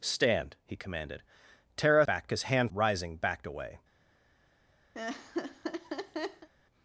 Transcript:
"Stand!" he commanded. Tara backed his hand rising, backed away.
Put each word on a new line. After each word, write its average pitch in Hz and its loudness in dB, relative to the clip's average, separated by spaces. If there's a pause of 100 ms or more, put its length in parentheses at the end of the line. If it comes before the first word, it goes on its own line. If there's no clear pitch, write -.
"Stand!" 92 2 (100)
he 98 -8
commanded. 78 -8 (560)
Tara 151 6
backed 98 0
his 107 -2
hand 127 2
rising, 90 0
backed 90 -2
away. 69 -10 (3000)